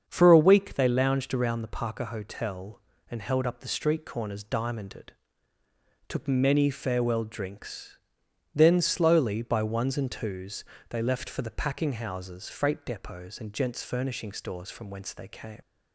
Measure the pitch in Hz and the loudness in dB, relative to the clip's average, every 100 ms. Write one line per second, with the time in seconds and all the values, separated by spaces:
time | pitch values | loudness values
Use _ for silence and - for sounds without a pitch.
0 | _ - 175 165 160 202 196 - 131 123 | _ 6 10 10 10 6 6 0 2 2
1 | 135 135 - 123 120 117 107 - 113 104 | 2 0 -2 -2 0 -2 -6 -4 -6 -4
2 | 117 113 104 - 110 92 98 107 _ _ | -8 -8 -10 -6 -6 -6 -12 -14 _ _
3 | _ 117 - 131 123 - 120 - 151 160 | _ -10 -2 0 0 -6 -8 -2 0 -2
4 | - 120 107 101 101 117 117 117 98 - | -4 -6 -4 -6 -4 -2 -2 -4 -8 -12
5 | - _ _ _ _ _ _ _ _ _ | -18 _ _ _ _ _ _ _ _ _
6 | _ 135 - 131 135 143 143 - 135 123 | _ -6 0 2 4 4 2 0 -2 0
7 | 120 113 110 - 95 101 - - - - | 0 -2 -4 -6 -8 -8 -14 -14 -16 -20
8 | _ _ _ _ _ 147 160 180 - - | _ _ _ _ _ 4 6 6 2 2
9 | 165 170 117 107 117 113 107 113 131 135 | 4 4 4 -2 0 0 0 0 0 -2
10 | 135 - 107 92 95 - - - - 117 | -4 -4 -6 -6 -10 -12 -14 -20 -8 -2
11 | 117 127 - - 117 - 147 - 151 110 | 0 -2 -4 -6 -6 -4 -4 -2 -4 -2
12 | 113 92 92 90 - - 143 147 - 113 | -4 -6 -8 -12 -14 0 0 0 -6 -8
13 | - 90 90 - 110 - 127 120 - 123 | -8 -12 -12 -10 -10 -2 -4 -4 -6 -4
14 | 135 - 107 - - 90 92 - 104 98 | -4 -6 -8 -8 -8 -8 -10 -12 -10 -10
15 | 95 - 98 - 110 107 _ _ _ | -10 -12 -14 -12 -14 -14 _ _ _